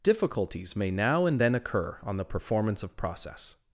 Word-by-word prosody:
Difficulties 105 - +1
may 100 -3 0
now 135 - +4
and 145 -7 +3
then 120 0 +5
occur 125 - -2
on 100 -1 -5
the 95 - -2
performance 110 -1 -1
of 95 - -10
process. - - -5
110 Hz, 175 wpm, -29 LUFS, 95-140 Hz, -, then